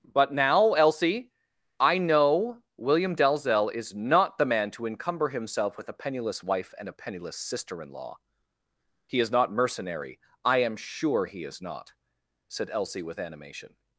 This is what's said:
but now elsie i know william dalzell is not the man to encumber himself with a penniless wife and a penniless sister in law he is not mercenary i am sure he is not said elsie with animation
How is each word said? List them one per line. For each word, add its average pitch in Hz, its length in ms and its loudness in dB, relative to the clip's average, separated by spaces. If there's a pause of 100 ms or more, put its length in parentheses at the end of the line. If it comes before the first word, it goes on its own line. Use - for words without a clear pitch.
but 139 300 2
now 147 400 4
elsie 160 580 4 (480)
i 156 180 4
know 170 640 4 (140)
william 170 380 0
dalzell 135 540 4
is 110 240 -8
not 139 440 2
the 151 80 4
man 107 260 0
to 117 140 -10
encumber 151 440 -4
himself 113 480 -4
with - 120 -12
a - 40 -12
penniless 123 500 -6
wife 95 360 -2
and 101 100 -10
a 90 60 -10
penniless 85 420 -10
sister - 460 -8
in 71 80 -14
law 65 300 -12 (840)
he 127 140 -2
is 113 100 2
not 120 220 2
mercenary 90 680 -4 (240)
i 127 160 4
am 113 160 0
sure 117 500 -2
he 87 180 -10
is 73 160 -12
not 82 340 -12 (540)
said - 220 -6
elsie 98 320 -4
with 82 180 -8
animation 76 560 -12 (220)